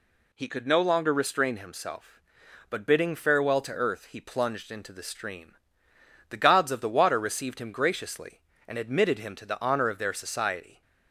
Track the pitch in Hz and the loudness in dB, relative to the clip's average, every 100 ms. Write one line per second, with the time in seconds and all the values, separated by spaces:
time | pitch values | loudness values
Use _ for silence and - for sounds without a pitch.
0 | _ _ _ _ 135 127 120 160 180 165 | _ _ _ _ -8 -6 2 4 4 2
1 | 160 139 131 - 135 107 95 - 95 - | 2 0 0 0 -2 -2 -10 -10 -10 -10
2 | - _ _ _ - - _ 113 104 156 | -16 _ _ _ -20 -20 _ -8 2 2
3 | 170 151 151 147 143 135 131 113 120 92 | 2 0 2 4 4 2 0 -2 -2 -2
4 | - 117 - 127 120 107 - 110 98 92 | -10 -16 -8 -2 -2 -4 -10 -14 -12 -14
5 | - - 110 92 80 _ _ _ _ _ | -14 -12 -12 -12 -16 _ _ _ _ _
6 | _ - _ 110 147 185 147 127 110 120 | _ -20 _ 4 6 6 4 -2 0 4
7 | 180 120 107 - 131 - 113 104 151 - | 4 4 0 -4 -6 -8 -12 0 0 0
8 | - - - - _ _ - 117 113 139 | -10 -12 -14 -18 _ _ -10 -8 -2 2
9 | 196 113 107 95 104 104 123 139 117 98 | 2 2 -4 -12 -8 -4 0 2 0 0
10 | 101 - - - 107 90 - - _ _ | -4 -4 -6 -2 -2 -4 -10 -20 _ _
11 | _ | _